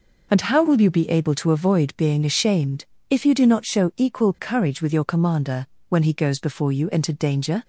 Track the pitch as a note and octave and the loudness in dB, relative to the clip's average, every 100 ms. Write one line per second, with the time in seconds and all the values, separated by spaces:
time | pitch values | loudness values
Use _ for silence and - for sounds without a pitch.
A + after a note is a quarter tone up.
0 | _ _ _ G3+ - C#4 D#4+ C4 G3+ E3 | _ _ _ 0 2 2 2 4 4 2
1 | D#3+ E3 D#3 C#3+ E3 D#3 F#3 F#3+ C#3+ - | 0 0 0 -2 0 0 2 0 0 -2
2 | D#3 D3 D3+ - A3 F#3+ C#3 C#3 - - | -2 0 -2 -2 0 0 -2 -6 -12 -20
3 | _ C4+ C#4+ C4 A#3+ A3 - G#3+ F3+ - | _ -2 0 4 4 2 0 -2 -2 0
4 | B3+ - G#3+ - - B3 E3 C3+ D#3 D#3 | -4 0 0 0 -4 -2 -2 -2 -2 -2
5 | D3 E3+ E3+ D#3+ C#3 B2+ C3 - - E3+ | 0 0 0 0 -2 -6 -8 -16 -4 0
6 | D#3 D3+ D3 C#3 D3+ - C#3+ C#3 D#3+ E3+ | 0 0 -2 -2 -6 -4 -2 -2 -2 -2
7 | D3 D3 D3 C#3 C#3 F#3+ | -4 -4 -2 -2 -2 -6